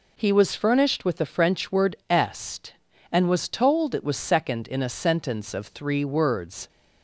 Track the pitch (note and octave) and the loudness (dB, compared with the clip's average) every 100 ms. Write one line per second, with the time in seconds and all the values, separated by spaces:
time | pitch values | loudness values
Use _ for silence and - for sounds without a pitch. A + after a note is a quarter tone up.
0 | _ _ G#3 G3+ G3 - G#3+ B3 C#4 - | _ _ 2 4 2 2 2 4 2 0
1 | F#3 - D#3 - E3+ F#3 - F#3+ F#3+ - | -4 -2 -4 2 2 2 -2 0 0 -2
2 | _ E3+ G#2+ - - - - _ _ _ | _ 2 2 -4 -12 -14 -16 _ _ _
3 | _ F3 F3+ F3+ - - C4 D#4+ D#4 E3 | _ 0 2 0 -2 2 2 2 0 -2
4 | C#3+ C#3 - E3 - A#2 A2+ C3 B2+ - | -4 -6 0 0 2 -6 -4 -4 -4 -2
5 | E3+ E3 C#3 A2 G#2+ G2 G#2 - C#3+ C#3+ | 0 0 -2 -6 -6 -8 -8 -8 -4 -2
6 | C#3+ D3 D3+ G#2+ E2+ - - _ _ _ | -2 0 0 0 -6 -14 -18 _ _ _